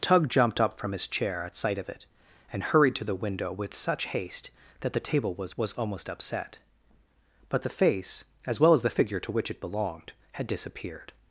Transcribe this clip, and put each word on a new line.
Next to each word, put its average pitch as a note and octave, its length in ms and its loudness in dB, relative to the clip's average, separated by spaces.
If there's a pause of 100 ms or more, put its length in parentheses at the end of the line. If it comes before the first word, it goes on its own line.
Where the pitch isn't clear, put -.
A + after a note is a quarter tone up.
Tug F3 280 6
jumped A#2+ 300 2
up A2 200 2
from G2+ 120 -4
his G2 160 -4
chair F#2 360 -2
at F2 120 -10
sight G#2 220 2
of F#2+ 120 -6
it, - 180 -14 (440)
and F#2+ 120 -4
hurried D3 320 6
to A2 100 -6
the G#2 100 -2
window F#2+ 360 -4
with G2 260 -6
such - 300 -2
haste - 420 -6 (320)
that - 120 -2
the - 60 2
table A#2 360 0
was F#2 220 -6
was A2 160 -2
almost G#2+ 360 -4
upset; - 480 -4 (920)
but C3 120 0
the B2+ 80 -4
face, A2+ 540 2 (240)
as A#2 120 -2
well E3 140 8
as C3 80 6
the A2+ 80 2
figure G2+ 300 2
to - 120 -6
which - 200 -2
it - 100 -8
belonged, F2+ 500 -4 (220)
had A#2+ 140 -4
disappeared. - 680 -6 (160)